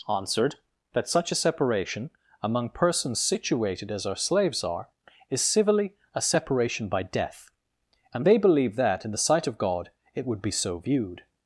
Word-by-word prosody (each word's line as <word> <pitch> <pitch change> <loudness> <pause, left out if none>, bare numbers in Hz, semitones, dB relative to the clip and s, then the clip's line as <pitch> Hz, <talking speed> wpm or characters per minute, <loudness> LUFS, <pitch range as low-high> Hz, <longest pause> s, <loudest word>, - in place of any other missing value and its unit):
answered, - - 0 0.4
That - - -1
such 170 0 +2
a 180 - +1
separation, 145 -7 0 0.3
among 120 +3 -1
persons 170 -6 +1
situated 105 - -1
as 100 -3 -5
our 95 - -3
slaves 180 - +1
are, - - -5 0.4
is - - 0
civilly 210 -2 +3 0.2
a - - -3
separation 125 - +1
by 95 0 -1
death, 95 - -6 0.6
and - - -4
they 210 +5 +8
believe 165 - +4
that, 115 -6 +1
in 110 - -7
the 105 - -7
sight 155 +4 +4
of 125 -7 -5
God, 90 -2 -2 0.2
it - - -6
would 110 -5 -5
be 105 - -2
so 85 0 -1
viewed. 105 -4 -3
125 Hz, 170 wpm, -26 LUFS, 105-175 Hz, 0.6 s, they